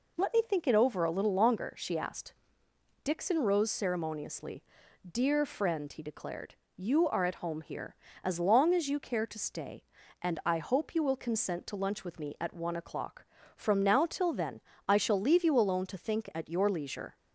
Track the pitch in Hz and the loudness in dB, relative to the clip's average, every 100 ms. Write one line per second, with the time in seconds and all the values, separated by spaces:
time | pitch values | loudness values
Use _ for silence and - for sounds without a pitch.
0 | _ - 370 466 440 381 294 214 254 202 | _ -2 2 2 2 0 4 6 4 2
1 | 165 175 208 190 226 226 - - - 160 | 0 2 0 4 4 2 -4 -8 -4 -4
2 | - - - _ _ _ _ _ _ _ | -4 -8 -16 _ _ _ _ _ _ _
3 | - 311 - 330 226 202 220 - 190 180 | -4 -4 -2 0 2 2 2 -2 -2 -2
4 | 160 151 151 - 143 - _ - - _ | -4 -6 -8 -10 -10 -12 _ -20 -20 _
5 | 180 226 262 294 294 - 190 160 147 - | -8 -2 2 2 0 0 0 0 -6 -8
6 | 156 - 143 120 - - _ - 190 294 | -12 -10 -10 -8 -12 -18 _ -8 0 2
7 | 349 202 180 185 170 156 - 139 - _ | 2 2 0 -2 -6 -6 -6 -10 -10 _
8 | - - - 170 175 233 330 359 277 285 | -20 -6 -4 0 4 6 6 2 0 -4
9 | - 226 226 - - - 143 - _ _ | -2 -4 -4 -6 -8 -8 -10 -12 _ _
10 | - _ 180 170 - 165 156 277 320 330 | -20 _ -4 -2 -2 -2 0 0 0 -2
11 | 294 262 240 220 - 175 - 196 190 202 | 0 -2 -2 -2 -2 -4 -6 -4 -4 -4
12 | 180 - 147 - 170 175 170 170 - 139 | -8 -8 -8 -6 -8 -4 -4 -4 -6 -8
13 | 123 - - _ - _ - 196 196 240 | -8 -12 -20 _ -20 _ 2 4 4 4
14 | 330 - 349 226 147 113 _ - - 202 | 2 0 -2 0 -4 -6 _ -10 0 2
15 | - 202 220 339 330 269 202 185 190 190 | 2 0 4 4 4 4 2 0 -4 -8
16 | - 220 - 170 156 170 202 180 143 131 | -4 -4 -4 -8 -4 0 2 0 -4 -8
17 | - _ _ | -10 _ _